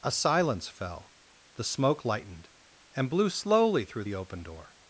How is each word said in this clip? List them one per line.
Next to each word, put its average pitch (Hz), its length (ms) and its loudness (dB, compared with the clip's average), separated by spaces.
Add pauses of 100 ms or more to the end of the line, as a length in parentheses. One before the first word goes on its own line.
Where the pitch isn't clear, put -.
A 127 60 0
silence 151 580 2
fell. - 460 -12 (420)
The 113 80 -6
smoke 135 400 0
lightened 104 460 -4 (460)
and 131 140 0
blew 185 200 2
slowly 208 560 4
through 104 200 -8
the 101 140 -4
open 95 280 -8
door. 80 340 -16 (140)